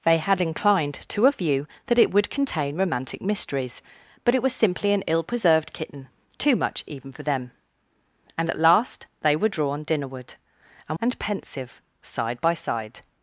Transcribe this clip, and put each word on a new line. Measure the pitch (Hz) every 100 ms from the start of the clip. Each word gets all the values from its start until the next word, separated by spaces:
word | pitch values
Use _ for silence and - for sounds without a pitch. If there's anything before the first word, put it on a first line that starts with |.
They | - 165
had | 175 190
inclined | 165 160 208 190 147 - -
to | -
a | 247
view | - 165 139 147 - -
that | 240
it | 226
would | 190 202
contain | - 277 165 143 156
romantic | 190 127 131 -
mysteries, | 190 202 - 139 127 - - - - _
but | -
it | 240
was | 254
simply | - 202 175 202
an | 202 -
ill | 165
preserved | 160 240 180 160 156
kitten | - - 143 135 _ _ _
too | 294
much | 220 131 - -
even | 139 135
for | 131
them. | 143 135 123 _ _ _ _ _ _ _ -
And | - 165
at | -
last | 165 185 247 - - _
they | 156
were | 151 208
drawn | 165 143 147
dinnerward | 151 156 135 131 127 - _ _ _ - -
and | 160
and | 240 -
pensive | - 196 - 143 123 - _ _
side | - - 117 123
by | 165
side. | 170 - 117 110 - _ _